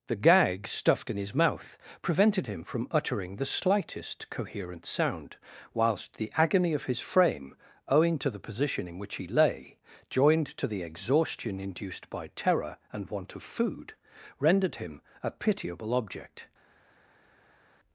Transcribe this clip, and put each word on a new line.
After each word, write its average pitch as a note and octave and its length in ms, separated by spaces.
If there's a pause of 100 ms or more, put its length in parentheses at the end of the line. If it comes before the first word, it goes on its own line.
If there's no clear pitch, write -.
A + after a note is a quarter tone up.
The A#2 80
gag G#2 520
stuffed - 440
in G2+ 60
his G2+ 180
mouth C#3 420 (240)
prevented F3+ 460
him F2 160
from A#2+ 260
uttering G2 460
the B2+ 100
slightest - 840
coherent F#2 520
sound, F#2 540 (380)
whilst A2+ 420
the G#2+ 200
agony E3+ 360
of D3 140
his B2 140
frame D#2+ 540 (320)
owing E3 340
to C#3 100
the G#2 100
position G#2+ 480
in F2 100
which G2+ 180
he F2 120
lay, G#2+ 500 (300)
joined D#3 380
to - 200
the G#2 160
exhaustion G2 760
induced F#2+ 480
by E2+ 200
terror G#2 500 (140)
and G#2 180
want G2 260
of F#2+ 60
food, A#2 500 (460)
rendered F3+ 380
him D#2+ 260 (200)
a A#2+ 80
pitiable G2 600
object. - 560 (1500)